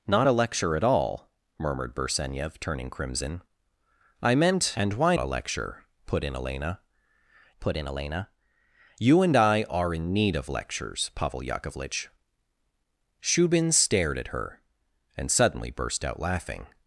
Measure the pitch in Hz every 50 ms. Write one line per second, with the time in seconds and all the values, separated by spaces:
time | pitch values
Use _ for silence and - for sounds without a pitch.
0 | _ - 101 110 131 143 123 117 117 117 - - 101 85 78 80 95 120 135 90
1 | 65 53 50 - - _ _ _ _ _ _ - 80 73 67 65 64 58 62 -
2 | 65 64 - - 71 67 67 67 71 80 - - - 85 78 65 62 65 - -
3 | 78 64 64 64 62 69 80 90 _ _ _ _ _ _ _ _ _ _ _ _
4 | _ _ _ _ - 120 123 143 165 180 190 185 - - - - 101 101 104 113
5 | 156 175 180 - 65 67 65 60 - - - - 53 50 50 - _ _ _ _
6 | _ - - 82 71 69 65 64 65 65 65 67 71 80 92 - _ _ _ _
7 | _ _ _ _ _ _ _ _ _ _ _ _ - 101 78 76 71 69 69 69
8 | 73 73 78 87 101 _ _ _ _ _ _ _ _ _ _ _ _ _ _ -
9 | 107 120 156 180 190 180 147 123 110 107 107 107 110 - 76 87 87 87 82 82
10 | 82 87 92 104 107 101 82 73 69 - 67 57 - - - - 65 52 50 -
11 | - - _ - 73 71 65 64 65 64 - - - 76 - 67 67 - - -
12 | - - _ _ _ _ _ _ _ _ _ _ _ _ _ _ _ _ _ _
13 | _ _ _ _ - - - 165 175 170 170 165 165 165 156 - - - 113 98
14 | 85 76 67 64 64 - - 62 50 50 - _ _ _ _ _ _ _ _ _
15 | _ _ _ - 69 64 - - 127 104 - 62 58 62 - - 62 60 - -
16 | - 67 58 - - 87 90 87 - - 53 50 - - _ _ _